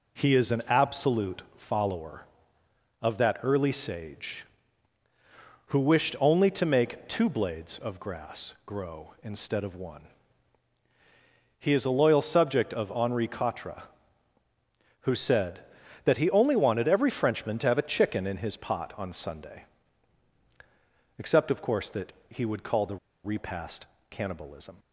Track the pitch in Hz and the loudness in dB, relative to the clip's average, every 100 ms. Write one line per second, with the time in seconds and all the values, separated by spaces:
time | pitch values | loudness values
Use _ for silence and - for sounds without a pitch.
0 | _ - 143 131 110 117 - 123 139 - | _ 0 4 4 4 -2 4 4 4 2
1 | 143 113 98 87 - - - 107 101 90 | 0 2 -2 -6 -14 -20 -4 0 0 -2
2 | 78 76 - _ _ _ _ _ _ _ | -8 -16 -20 _ _ _ _ _ _ _
3 | 113 107 117 101 127 139 139 131 - 85 | -2 2 0 2 0 2 2 0 -4 -8
4 | 80 69 - - - _ _ _ _ _ | -10 -12 -12 -14 -18 _ _ _ _ _
5 | _ _ _ - - - _ 139 135 160 | _ _ _ -20 -20 -20 _ 0 4 4
6 | - - 143 170 196 190 170 131 120 - | 2 2 4 6 4 2 2 4 2 -4
7 | - - 226 120 95 80 80 - 117 90 | -8 0 0 0 -2 -4 -8 -8 -8 -8
8 | 101 82 76 - - - - 101 90 78 | -10 -10 -10 -12 -12 -14 -10 -8 -8 -12
9 | 78 - 113 101 - 107 98 90 90 73 | -16 -16 -10 -8 -4 -4 -4 -10 -14 -14
10 | 78 _ _ _ _ _ _ _ _ _ | -20 _ _ _ _ _ _ _ _ _
11 | _ _ _ _ _ _ 143 143 131 131 | _ _ _ _ _ _ 2 2 4 4
12 | 156 151 143 170 156 135 107 120 101 120 | 6 6 4 2 4 2 0 -2 -4 0
13 | 120 123 113 - 120 - 87 - - _ | 0 0 -2 -2 -4 -4 -12 -14 -18 _
14 | _ _ _ _ _ _ _ _ _ _ | _ _ _ _ _ _ _ _ _ _
15 | - 123 - 117 90 85 - - - - | -2 -2 2 2 2 -8 -20 -20 -20 -2
16 | - 117 156 196 269 254 135 110 120 202 | 0 2 4 4 4 4 4 2 2 2
17 | 269 - 135 107 113 110 127 120 - - | 2 2 0 0 -6 -2 2 2 0 0
18 | 214 107 95 95 104 - - 95 82 - | 2 2 -4 -4 -6 -8 -6 -6 -6 -10
19 | 92 - - 78 73 - - _ _ _ | -10 -6 -8 -10 -14 -18 -20 _ _ _
20 | _ _ _ _ _ _ - _ _ _ | _ _ _ _ _ _ -20 _ _ _
21 | _ - - 160 - 135 - 107 - 101 | _ -12 2 2 2 -4 -2 -4 -4 -8
22 | 92 - _ - 113 107 - 113 98 98 | -8 -14 _ -6 -4 -4 -2 -2 -2 -6
23 | _ _ 101 107 - 90 80 - - _ | _ _ -6 -6 -6 -10 -10 -12 -16 _
24 | _ - 98 82 73 71 - 92 _ | _ -8 -6 -6 -12 -14 -16 -16 _